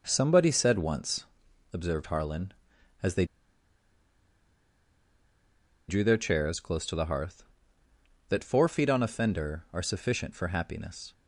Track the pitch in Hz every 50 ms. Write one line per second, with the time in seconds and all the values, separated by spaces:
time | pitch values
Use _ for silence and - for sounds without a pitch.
0 | _ - - - 131 151 165 180 170 165 - - - 123 120 98 78 78 78 65
1 | - - - - - _ _ _ _ - _ _ _ _ - 87 80 87 82 76
2 | 73 - 85 78 78 76 76 82 90 92 - _ _ _ _ _ _ _ _ _
3 | - 98 - - 90 - _ _ _ _ _ _ _ _ _ _ _ _ _ _
4 | _ _ _ _ _ _ _ _ _ _ _ _ _ _ _ _ _ _ _ _
5 | _ _ _ _ _ _ _ _ _ _ _ _ _ _ _ _ _ - 95 101
6 | 104 113 113 110 - - 87 78 76 78 85 - - - 85 80 - - - 80
7 | 80 78 80 69 76 92 - - - _ _ _ _ _ _ _ _ _ _ _
8 | _ _ _ _ _ _ 98 101 - - - 127 165 165 - - 147 135 135 127
9 | 123 - - - 113 110 92 85 76 76 76 80 - _ - 87 90 - 104 92
10 | - 123 117 - - 78 - - 90 85 95 87 82 - - - - 95 - -
11 | - - - _ _